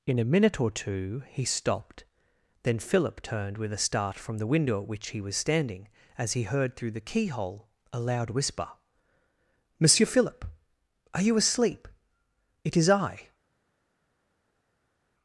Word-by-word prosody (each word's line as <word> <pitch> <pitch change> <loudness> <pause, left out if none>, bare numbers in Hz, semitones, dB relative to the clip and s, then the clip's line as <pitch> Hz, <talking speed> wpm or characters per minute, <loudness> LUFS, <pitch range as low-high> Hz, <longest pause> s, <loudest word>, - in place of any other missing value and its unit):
In 135 -3 +1
a 115 - +2
minute 195 - +4
or 115 -4 +1
two 100 +5 -6
he 130 - -5
stopped, - - -2 0.6
then 115 -2 0
Philip 175 - 0
turned 105 -3 -6
with 110 -1 -5
a 105 - -6
start 100 0 0
from 110 +2 -8
the 110 - -3
window 130 -8 +1
at 100 - -12
which 105 -1 -8
he 110 - -7
was 100 0 -4
standing, 125 - -1 0.3
as 115 -4 -1
he 125 - -1
heard 130 0 -1
through 115 -2 -6
the 110 0 -11
keyhole 115 - -4 0.3
a 125 - -5
loud 120 -1 -2
whisper: 135 +4 -2 1.1
"Monsieur 160 +8 +8
Philip, 250 - +1 0.7
are 175 - -1
you 225 +3 +4
asleep? 225 +2 +3 0.8
It 160 - -3
is 170 +1 +6
I!" 200 0 +2
120 Hz, 150 wpm, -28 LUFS, 105-160 Hz, 1.1 s, Monsieur